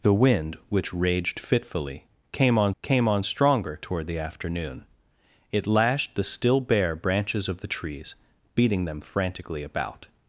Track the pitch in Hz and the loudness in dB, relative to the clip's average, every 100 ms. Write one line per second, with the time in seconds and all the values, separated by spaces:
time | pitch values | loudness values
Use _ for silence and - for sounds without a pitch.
0 | 104 101 131 98 78 - _ 101 - 90 | 4 4 4 4 -2 -10 _ -2 -2 0
1 | 90 90 87 - - 120 - 85 69 69 | 2 2 -2 -8 0 -2 0 -6 -6 -10
2 | _ _ _ - 131 113 101 95 - 131 | _ _ _ 0 4 4 2 0 0 2
3 | 117 101 95 - 143 131 82 78 - 87 | 2 2 -2 2 2 2 -2 -10 -4 -4
4 | 80 82 78 - 85 85 78 64 - _ | -2 -4 -6 -6 -6 -4 -6 -10 -16 _
5 | _ _ _ _ _ 104 101 107 117 143 | _ _ _ _ _ -2 2 2 2 0
6 | - - - - 120 135 123 110 87 80 | -4 -2 -2 2 2 2 2 2 2 0
7 | 95 95 101 110 98 90 101 - 78 71 | 0 0 0 -4 -4 -6 -6 -6 -6 -8
8 | - - _ _ _ - 120 95 85 76 | -12 -16 _ _ _ 2 2 2 0 -6
9 | - 98 92 - - 78 69 - 57 - | -4 -2 -2 -4 -8 -6 -4 -4 -6 -8
10 | - _ | -20 _